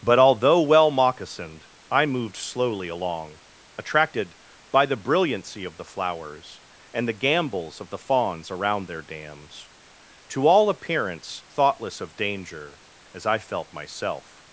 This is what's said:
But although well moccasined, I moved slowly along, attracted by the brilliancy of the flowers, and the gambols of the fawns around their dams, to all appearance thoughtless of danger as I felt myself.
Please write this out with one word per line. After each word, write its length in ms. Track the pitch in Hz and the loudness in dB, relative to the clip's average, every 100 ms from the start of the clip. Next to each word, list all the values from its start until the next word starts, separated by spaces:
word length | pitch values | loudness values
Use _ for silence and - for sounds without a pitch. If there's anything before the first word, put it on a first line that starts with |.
But 140 | 120 123 | 6 8
although 440 | 135 117 127 175 | 8 6 4 4
well 300 | 147 156 156 | 6 6 6
moccasined, 720 | 135 127 - 92 - 82 78 - - - | 4 2 2 -12 -10 -12 -14 -20 -20 -2
I 160 | 131 147 | 0 2
moved 280 | 127 113 | -2 -6
slowly 520 | - - 123 123 101 90 | -8 -10 -2 -2 -2 -6
along, 520 | 85 90 85 78 76 - - - - | -6 -6 -6 -10 -16 -20 -20 -16 -14
attracted 580 | - 156 156 120 90 - - - - | 0 2 2 -2 -6 -10 -20 -20 0
by 160 | 135 139 | 2 2
the 100 | 127 | 0
brilliancy 680 | 92 170 175 107 - 107 | 0 2 2 -2 -8 -10
of 140 | 90 78 | -10 -10
the 80 | |
flowers, 760 | 85 - 92 85 78 76 - - - - - | -12 -6 -4 -4 -10 -14 -18 -20 -20 -20 -8
and 160 | 123 120 | -4 -4
the 140 | 104 | -2
gambols 580 | 131 165 156 98 80 - | 0 0 -2 -6 -8 -12
of 120 | 92 | -12
the 80 | 101 | -12
fawns 500 | - 131 110 82 80 | -2 0 0 -4 -10
around 380 | 90 101 104 90 | -4 -2 -2 -4
their 160 | 82 | -12
dams, 680 | 76 78 76 73 73 - - - - - - - - | -12 -14 -14 -16 -18 -20 -20 -20 -20 -20 -20 -20 -10
to 180 | 135 147 | 2 6
all 220 | 190 214 | 6 4
appearance 760 | 180 - 165 104 82 - - - | 0 -4 -4 -2 -6 -12 -16 -10
thoughtless 540 | - 139 - 107 - | 2 2 2 -8 -8
of 160 | 87 - | -12 -4
danger 640 | 101 101 87 80 73 71 - - - | -4 -4 -10 -14 -16 -20 -20 -20 -20
as 120 | 92 | -6
I 140 | 107 110 | -2 -2
felt 320 | - 92 80 | -2 -8 -6
myself. 720 | 87 73 - 101 71 - - - | -12 -12 -6 -6 -6 -10 -20 -20